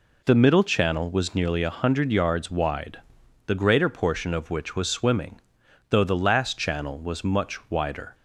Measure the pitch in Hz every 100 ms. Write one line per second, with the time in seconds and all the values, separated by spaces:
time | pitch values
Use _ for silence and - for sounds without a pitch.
0 | _ _ - 120 127 175 196 - 82 80
1 | 85 95 87 95 87 85 82 - 127 135
2 | 143 104 85 85 - 87 82 73 76 -
3 | _ - _ _ - 95 98 120 165 -
4 | 90 80 90 82 80 80 - - 92 -
5 | 120 117 76 - _ _ _ _ _ 107
6 | 95 90 98 117 127 - - 73 71 71
7 | 85 82 95 98 90 - _ 85 73 71
8 | - -